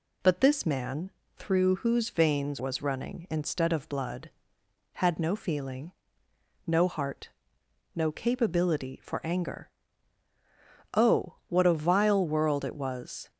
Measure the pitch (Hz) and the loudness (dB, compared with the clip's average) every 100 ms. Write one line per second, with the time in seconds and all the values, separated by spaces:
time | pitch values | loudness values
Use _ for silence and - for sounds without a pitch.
0 | _ _ 190 180 269 294 160 135 123 139 | _ _ 2 4 4 4 -2 -2 -2 -6
1 | 185 _ _ _ - 190 185 185 233 240 | -8 _ _ _ 0 2 4 2 0 0
2 | 226 - 160 143 143 143 131 131 143 131 | 0 2 2 2 -2 -4 -4 -2 -4 -4
3 | 135 - 165 156 147 - 165 160 - 139 | -6 -10 -6 -4 -4 -2 0 0 -4 -6
4 | 123 123 139 _ _ _ _ _ _ - | -6 -8 -14 _ _ _ _ _ _ 0
5 | 180 160 160 208 - 147 135 127 160 _ | 0 2 -2 -2 -4 -4 -6 -8 -12 _
6 | _ _ _ _ _ _ - 165 175 - | _ _ _ _ _ _ -2 2 2 0
7 | 139 - - _ _ _ _ _ _ 170 | -4 -6 -16 _ _ _ _ _ _ -2
8 | 160 - 233 247 220 170 180 156 131 131 | -2 0 -2 0 0 2 2 0 -4 -10
9 | - - - 180 170 - - _ _ _ | -6 -4 -2 -2 -2 -6 -14 _ _ _
10 | _ _ _ _ _ _ - - _ - | _ _ _ _ _ _ -20 -20 _ 2
11 | 240 147 - - _ 175 180 160 156 190 | 4 4 0 -14 _ 2 4 4 2 2
12 | 214 202 165 151 156 143 135 - 135 127 | 4 2 2 0 2 0 -4 -6 -6 -6
13 | 123 - - | -10 -14 -14